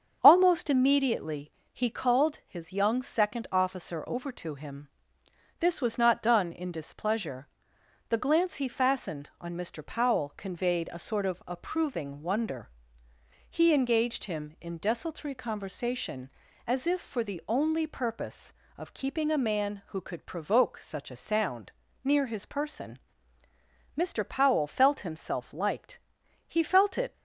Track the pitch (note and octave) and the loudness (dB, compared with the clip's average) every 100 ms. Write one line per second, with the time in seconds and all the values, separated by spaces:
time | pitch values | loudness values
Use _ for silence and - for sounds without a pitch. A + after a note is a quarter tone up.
0 | _ _ C4+ F4+ F#4 E4+ - C4 C4 C#4+ | _ _ 10 10 8 4 2 4 4 4
1 | C4 A3 D#3+ D3+ D3 _ _ - G3 - | 2 -2 -2 -6 -8 _ _ -4 -4 0
2 | B3+ B3 D4+ - _ F3 E3 F#3+ G#3 B3 | 2 4 2 0 _ -10 -6 0 2 2
3 | B3 - G#3 A#3 A3 F#3 F#3 F3+ - E3 | -2 0 0 0 0 0 2 -2 -6 -6
4 | - B3+ C4+ - E3 C#3+ D3 C#3 D3 _ | -4 -4 -6 -8 -8 -8 -8 -10 -14 _
5 | _ _ _ _ _ _ F4 - A#3+ - | _ _ _ _ _ _ 0 2 -2 2
6 | A#3 A#3 A3 A3+ F3 - F3+ E3 - - | 2 2 2 2 2 -4 -6 -6 -10 -6
7 | G#3+ A3 F3 C3 C#3+ _ _ _ _ _ | -2 -2 -4 -8 -12 _ _ _ _ _
8 | _ A3+ C4+ D#4 F#4 - C4 - C4 C4+ | _ -2 2 2 2 -2 -6 0 0 2
9 | - D3 C#3+ _ F3 F3 F3+ - - - | -4 -8 -10 _ -6 -4 -6 -8 -8 0
10 | B3 G3+ D3 - G3 F3 F3+ F3 E3 E3+ | 2 2 0 -6 -8 0 0 2 -2 -8
11 | - G#3 F#3+ F3+ - F3+ - D#4+ D#4 F3+ | -4 -2 -2 -4 -8 -10 -4 -2 0 -2
12 | C#3+ C#3+ D#3+ G#3+ A3 B2+ G2+ - _ - | -6 -6 -2 -2 -2 -6 -10 -20 _ -20
13 | - _ _ _ _ - E4+ D4 A#3+ A3+ | -20 _ _ _ _ 2 4 4 4 2
14 | A#3+ - - D#3+ D3+ - E3+ E3+ G3+ A#3 | 2 -4 -4 -6 -6 -10 -8 -2 -2 0
15 | D#4+ - D4 C4 A#3+ G#3+ G3 - A#3+ B3+ | -4 -6 -8 -6 -6 -6 -6 -4 -4 -4
16 | - C3 C3 _ _ _ - B3+ E4 F4+ | -6 -8 -10 _ _ _ -2 -2 0 -2
17 | - B3 G#3+ F#3+ - B3 D#4 D#4+ D#4 - | -2 -4 -4 -6 -2 0 2 0 -4 -2
18 | A#3+ - A2 - - _ _ - D3+ - | -4 -4 -8 -8 -18 _ _ -14 -14 -6
19 | C4+ D#4+ D4+ D4+ A#3 G#3 G#3 G3+ _ F#3+ | -4 -2 0 0 0 0 -2 -6 _ -8
20 | - E3 - F3 D3+ A3 - - - D3 | -6 -12 -8 -10 2 4 4 -2 -10 -8
21 | - B2 - G#3+ F3+ A#2+ F#2+ _ _ _ | -8 -14 -2 0 0 -4 -12 _ _ _
22 | C4 C#4+ B3+ G#3+ - C#4+ D4 - - - | 0 2 2 -4 -6 -4 -4 -6 -12 -12
23 | _ _ _ _ _ _ _ _ _ - | _ _ _ _ _ _ _ _ _ -2
24 | F4 - G3 - C4+ F#3+ D3 - C4+ C#4+ | -2 -2 -4 2 4 4 0 4 4 4
25 | F#3 D#3 - C3+ - D3 G3+ D3 - - | -6 -8 -4 -6 -4 -2 -2 -2 -10 -20
26 | _ _ _ _ _ E4 D#4 F#4 G4+ - | _ _ _ _ _ -2 4 4 4 0
27 | C#3+ _ | -4 _